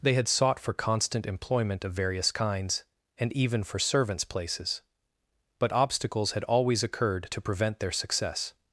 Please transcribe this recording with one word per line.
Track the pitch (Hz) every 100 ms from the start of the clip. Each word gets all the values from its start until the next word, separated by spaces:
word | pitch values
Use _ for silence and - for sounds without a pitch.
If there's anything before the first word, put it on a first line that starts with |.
They | 139
had | 127 117
sought | - 131 127
for | -
constant | - - 110 - 117 107
employment | 95 - 123 107 98
of | 98
various | 92 92 92 -
kinds, | - 107 98 95 - - _ _ -
and | 120
even | 139 127 113
for | 98 98
servants' | - 139 113 92
places; | - 95 85 - - - _ _ _ _ _ _ _ _
but | 120
obstacles | 120 135 - 117 110 104
had | 107
always | - 120 127 113
occurred | 117 - 113 92 -
to | -
prevent | - 95 110 107
their | 95
success. | - - - 95 - - _ _